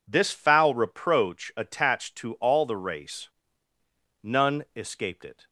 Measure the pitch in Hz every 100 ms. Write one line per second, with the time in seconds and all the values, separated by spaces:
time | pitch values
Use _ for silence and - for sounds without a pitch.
0 | - 135 196 - 151 151 156 120 110 -
1 | - 151 95 87 - - 107 - 143 117
2 | - - 117 - 123 147 139 104 92 78
3 | 69 - - _ _ _ _ _ _ _
4 | _ _ 113 131 139 147 147 117 98 -
5 | 101 87 69 - _